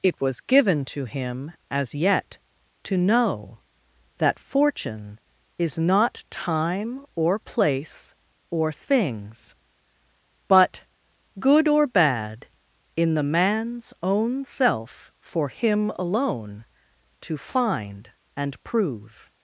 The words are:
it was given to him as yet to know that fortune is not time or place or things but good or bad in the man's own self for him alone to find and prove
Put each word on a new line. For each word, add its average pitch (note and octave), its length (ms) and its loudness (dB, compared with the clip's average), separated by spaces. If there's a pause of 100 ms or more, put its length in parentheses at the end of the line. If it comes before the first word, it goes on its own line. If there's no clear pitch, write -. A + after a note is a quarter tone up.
it F3+ 160 0
was C3+ 220 -2
given G#3 440 4
to C#3 200 -6
him B2+ 460 -6 (180)
as C#3 240 -2
yet D#3+ 460 -2 (440)
to F#3+ 140 -2
know F3 600 0 (580)
that D3+ 220 2
fortune A2 800 -2 (380)
is E3+ 200 -2
not F#3+ 520 2
time G3 760 -4 (100)
or E3+ 220 0
place - 760 -2 (360)
or D#3+ 220 0
things A#2 840 -2 (920)
but - 360 4 (540)
good C#4+ 300 4
or D4+ 180 4
bad B2 600 0 (480)
in E3 180 2
the D3+ 80 2
man's G#3+ 800 -2
own A3+ 420 0
self C#3 760 -2
for D3+ 280 -2
him G#3 480 0
alone E3 680 -4 (580)
to D#3 140 -6
find A2 720 -4 (260)
and C#3+ 280 -4
prove B2+ 640 -4 (140)